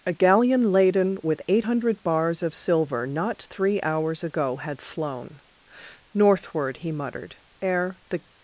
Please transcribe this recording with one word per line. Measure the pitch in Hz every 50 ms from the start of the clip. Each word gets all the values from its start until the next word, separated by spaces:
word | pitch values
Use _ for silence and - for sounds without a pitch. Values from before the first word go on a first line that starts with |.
| _
A | 185 170
galleon | - 190 180 190 220 247 247 262 254 240 208
laden | 185 190 190 185 180 190 185 190 196 -
with | - 160 156 - -
eight | - 185 226
hundred | 220 220 240 240 233 233 214 - _
bars | 175 160 160 160 165 170 -
Of | 175 165 -
silver, | - - - 175 160 160 139 139 117 120
not | 135 139 151 180 233 - -
three | - - - - 190 196 208 196
hours | - 156 156 156 156 160 160 -
ago | - 160 - 160 147 131 127
had | 139 147 151 143 -
flown | - - - 170 156 147 135 123 127 - 156 139 _ _ _ _ _ _ - - - - - - _ _ -
Northward, | 202 208 202 196 180 - - - 160 139 135 127
he | - 170 165
muttered. | 156 147 143 123 - - - - - - _ _ _ _
Ere | 190 190 185 180 180 185 185 _ _ _
the | - 160 _ _ _ _